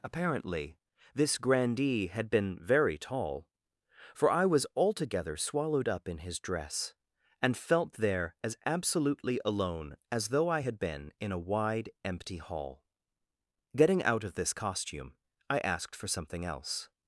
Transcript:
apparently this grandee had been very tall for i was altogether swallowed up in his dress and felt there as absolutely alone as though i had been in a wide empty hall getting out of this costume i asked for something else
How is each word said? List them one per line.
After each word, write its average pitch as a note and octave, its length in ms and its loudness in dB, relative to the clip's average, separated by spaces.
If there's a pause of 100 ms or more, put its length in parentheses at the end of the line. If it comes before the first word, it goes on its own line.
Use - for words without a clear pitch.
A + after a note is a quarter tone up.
apparently F#2 720 -4 (360)
this D3 240 2
grandee B2 680 2
had A2 220 -6
been G2+ 320 4
very A2 360 4
tall D#2 500 -4 (640)
for - 160 4
i E3 160 4
was D#3+ 300 4
altogether A#2+ 640 0
swallowed D3 500 0
up F#2+ 200 -2
in E2+ 120 -6
his E2+ 200 -8
dress - 560 -4 (460)
and B2+ 160 2
felt - 360 2
there F#2+ 500 0
as A2 220 -6
absolutely C#3+ 760 0
alone F2 540 -2 (140)
as A2 180 0
though D3+ 200 2
i D#3+ 120 0
had B2 200 -2
been D2 420 -4
in G#2 120 -2
a F2+ 60 -2
wide G#2+ 520 0 (140)
empty F2+ 320 -4
hall D2 480 -8 (920)
getting E3+ 260 6
out A2 220 2
of F2+ 100 -6
this - 180 -2
costume D#2 640 -6 (320)
i C#3 100 0
asked - 360 -2
for - 120 -10
something F2 380 -4
else - 440 -8 (200)